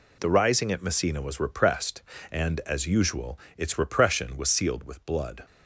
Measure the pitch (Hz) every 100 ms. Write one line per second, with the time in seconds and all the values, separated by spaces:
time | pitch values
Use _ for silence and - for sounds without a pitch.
0 | _ _ 85 98 110 123 110 87 90 -
1 | 90 73 69 - 69 - 101 - - -
2 | - - - 80 82 80 - 71 82 107
3 | 92 65 60 64 - - 87 - - -
4 | 117 - 60 65 69 - 87 60 64 67
5 | - 80 64 - - _